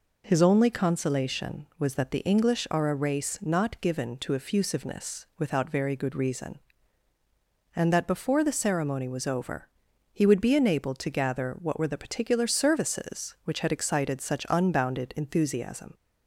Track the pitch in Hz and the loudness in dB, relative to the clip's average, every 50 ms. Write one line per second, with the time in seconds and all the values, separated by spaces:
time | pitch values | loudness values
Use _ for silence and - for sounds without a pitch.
0 | _ _ _ _ _ - 185 156 175 180 202 214 233 240 - - 202 170 170 - | _ _ _ _ _ 2 4 6 8 8 8 6 6 4 2 2 2 2 2 0
1 | - 165 139 139 131 127 - - - 127 - 151 147 _ _ _ 151 139 - - | 0 0 0 0 -2 -2 -4 -6 -6 -8 -8 -10 -14 _ _ _ -2 -2 0 -2
2 | 127 - - 139 - - 196 220 220 233 240 - - - - 156 151 151 147 135 | -2 -2 -2 -2 0 2 2 4 4 2 0 0 -4 -2 -2 0 0 0 0 0
3 | 147 147 143 143 139 - - - - 151 165 175 208 226 - - - 175 160 156 | 0 -2 -2 -2 -4 -6 -8 -6 -2 0 0 0 0 -2 -4 -2 -2 -2 -2 -2
4 | 123 117 117 127 - - 139 131 - - - 202 190 - - 139 - - - - | -4 -6 -6 -8 -4 -4 -4 -4 -2 -2 0 0 0 0 -4 -4 -6 -6 -10 -8
5 | - - - - - _ _ - 156 - - 135 127 143 151 143 139 139 139 135 | -10 -10 -12 -12 -16 _ _ -8 -6 -2 -2 -2 -2 -2 -2 -2 -2 -2 -4 -4
6 | 143 135 127 139 131 131 123 - - - - - _ _ _ _ _ _ _ _ | -4 -4 -2 -2 -2 -2 -2 -4 -10 -12 -14 -16 _ _ _ _ _ _ _ _
7 | _ _ _ _ _ _ _ _ _ _ _ _ _ _ _ 175 170 170 170 175 | _ _ _ _ _ _ _ _ _ _ _ _ _ _ _ 0 2 4 4 2
8 | 170 - 185 - - - 262 302 311 302 262 - - 214 190 170 156 143 139 135 | 2 0 -4 -2 0 0 2 2 2 2 0 0 0 0 0 0 -2 -2 -2 -4
9 | 131 127 127 127 - 143 131 123 123 - - - - _ _ _ _ _ _ _ | -4 -6 -6 -6 -4 -2 -2 -4 -4 -6 -8 -10 -10 _ _ _ _ _ _ _
10 | _ _ _ - 208 202 208 190 208 233 277 302 262 220 165 139 - 135 131 - | _ _ _ 4 8 8 8 6 6 4 4 4 4 4 2 2 0 -4 -6 -4
11 | - 165 - 147 135 131 123 - 127 127 131 - 175 160 143 - 160 147 147 - | -6 -4 -2 0 0 0 0 -2 -4 -6 -6 -6 -4 -4 -2 -2 -2 -2 -4 -6
12 | - - - - 226 - 240 226 240 233 - - - 285 320 277 160 - - - | -8 -8 -6 -6 0 0 2 0 2 0 0 2 4 2 2 2 0 -4 -4 -6
13 | - - - - - - - _ _ - 156 - - 156 156 - - - - 147 | -8 -10 -10 -10 -12 -12 -14 _ _ -6 -4 -2 -2 -2 -2 -2 -2 -2 0 0
14 | 139 139 135 131 - - 151 139 - - - 170 185 185 156 143 127 131 131 131 | 0 0 -4 -6 -2 -4 -4 -4 0 0 2 2 2 2 2 2 0 0 -2 -4
15 | 127 - - - 151 143 - 175 156 139 - 120 113 95 - - - - - _ | -6 -6 -6 -6 -6 -2 0 0 0 0 -2 -6 -6 -8 -12 -14 -16 -18 -20 _
16 | _ _ _ _ _ | _ _ _ _ _